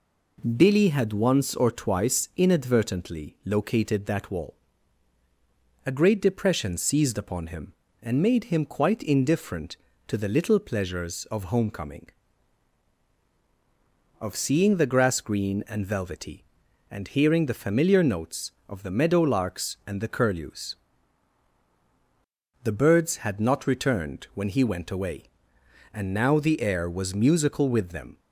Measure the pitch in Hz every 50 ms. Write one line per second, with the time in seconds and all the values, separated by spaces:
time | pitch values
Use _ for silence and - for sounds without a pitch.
0 | _ _ _ _ _ _ _ - - 120 117 120 170 202 202 208 208 185 143 143
1 | 120 107 107 101 110 123 131 139 135 - - - 123 117 - - - 113 95 90
2 | 101 131 - - - - _ - 180 185 180 156 127 123 123 113 107 - - 92
3 | 85 - 87 80 73 - _ _ _ 92 101 107 104 - - 113 107 - 110 101
4 | 101 - 104 101 - - 98 87 78 - _ _ _ _ _ _ _ _ _ _
5 | _ _ _ _ _ _ _ _ _ _ _ _ _ _ _ _ _ 139 131 135
6 | 160 190 226 196 - 196 - - - 190 170 - - 98 87 - - - - 151
7 | 151 131 104 107 - - 92 87 82 82 90 82 71 - - _ _ _ _ _
8 | - 117 120 139 175 226 254 233 - - 170 160 151 - - - 139 175 220 -
9 | - 165 143 135 127 139 165 - - - 90 82 76 - - _ _ _ _ _
10 | _ - - 107 107 98 104 147 175 - 220 196 - - 120 104 98 90 92 87
11 | 87 85 85 - - - 110 107 95 87 117 120 113 107 - - 78 73 71 76
12 | - - _ _ _ _ _ _ _ _ _ _ _ _ _ _ _ _ _ _
13 | _ _ _ _ _ _ _ _ _ _ _ _ _ _ _ _ _ _ _ _
14 | _ _ _ _ - - - - - - 135 165 190 214 208 170 156 127 127 131
15 | 127 131 - - - - 104 101 98 98 98 101 110 - 110 107 98 92 104 98
16 | 92 87 78 - - 76 76 - _ _ _ _ _ _ _ _ _ _ - 104
17 | 98 - - 131 147 156 165 165 160 127 110 - - 101 101 120 160 185 196 190
18 | 170 135 101 85 80 - - - - - _ _ _ - 101 95 98 95 92 107
19 | 151 170 175 175 165 147 120 95 90 73 - - - - - _ _ - 101 98
20 | 110 110 - - 123 107 95 85 73 67 _ - - - - _ _ _ _ _
21 | _ _ _ _ _ _ _ _ _ _ _ _ _ _ _ _ _ _ _ _
22 | _ _ _ _ _ _ _ _ _ _ _ _ - 113 104 104 135 156 170 170
23 | 165 160 - - - 107 98 101 107 120 139 139 - 139 131 127 - 143 123 95
24 | 78 73 65 - - - _ 98 101 101 90 135 131 110 92 90 85 - 98 92
25 | 95 90 76 - - _ _ _ _ _ _ _ _ _ _ - - - - 107
26 | 98 95 95 107 120 131 151 151 143 160 156 - 120 104 92 87 85 87 85 92
27 | 95 95 92 101 113 135 170 170 151 143 - - 143 135 120 113 95 87 87 85
28 | - 60 58 _ _ _